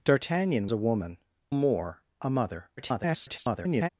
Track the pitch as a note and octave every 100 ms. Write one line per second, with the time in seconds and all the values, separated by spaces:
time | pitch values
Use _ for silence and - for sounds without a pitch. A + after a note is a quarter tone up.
0 | - C#3 - E3+ F#3+ B2+ G2+ A2 A2+ A2+
1 | F2 E2+ _ _ _ C#3 C#3+ G2+ E2+ -
2 | _ _ C3+ C3 A2 E2+ - - - A#2+
3 | F3 D#3+ - - - G2+ B2 C#3 E3+